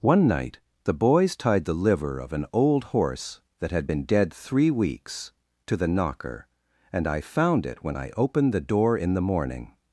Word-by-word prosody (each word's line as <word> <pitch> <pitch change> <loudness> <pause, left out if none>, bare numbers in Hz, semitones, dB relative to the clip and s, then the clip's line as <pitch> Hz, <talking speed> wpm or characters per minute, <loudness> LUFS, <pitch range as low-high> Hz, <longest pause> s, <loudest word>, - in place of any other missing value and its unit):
One 180 -3 +6
night 65 - -1 0.3
the - - +1
boys 170 +11 +4
tied 105 -5 +1
the 85 - -2
liver 85 -7 +1
of 65 +4 -10
an 75 -1 -4
old 135 +3 +3
horse, 65 -10 -2 0.2
that - - -4
had 85 -5 -3
been 75 -2 -3
dead 100 -3 +2
three 145 +4 +2
weeks, 110 - -4 0.3
to - - -1
the 90 -1 -1
knocker, 85 -9 -3 0.5
and 85 -3 -1
I 75 -1 -2
found 165 - +1
it - - -10
when 75 -4 -5
I 70 0 -8
opened 135 +2 +2
the - - +1
door 110 +2 +2
in 90 0 -1
the 95 - 0
morning.' 75 -10 -3
95 Hz, 195 wpm, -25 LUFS, 75-125 Hz, 0.5 s, One